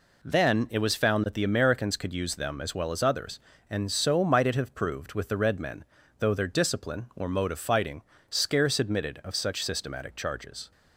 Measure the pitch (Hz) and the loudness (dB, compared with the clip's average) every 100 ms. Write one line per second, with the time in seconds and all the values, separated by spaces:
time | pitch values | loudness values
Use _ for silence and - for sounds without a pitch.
0 | _ _ 127 151 160 110 120 110 107 - | _ _ 0 4 6 4 2 0 0 2
1 | 113 107 104 110 101 110 131 123 104 - | 4 4 2 0 2 4 4 4 0 -2
2 | 95 87 87 - 71 71 69 - 82 85 | -4 -4 -4 -4 -4 -4 -6 -4 -4 0
3 | 127 123 - - - - _ 104 101 - | 0 0 -8 -14 -18 -20 _ -4 -2 0
4 | 147 156 185 123 127 123 127 - 92 69 | 2 2 4 4 4 0 -4 -2 -4 -2
5 | 80 104 - 101 107 95 73 53 - _ | -6 -6 -2 0 0 0 -6 -10 -16 _
6 | _ _ 107 101 95 160 175 - 85 80 | _ _ 0 2 0 2 0 -2 -6 -8
7 | 117 - 90 92 95 80 - 113 82 71 | -10 -8 -2 0 0 -4 0 2 0 -8
8 | _ _ _ - - 143 147 - 107 104 | _ _ _ -4 0 2 2 2 0 0
9 | 76 - 98 - 101 - - 85 71 65 | -2 -8 -8 -4 -4 -4 -4 -4 -6 -10
10 | - - 85 67 - - - _ _ | -10 -6 -6 -6 -12 -16 -16 _ _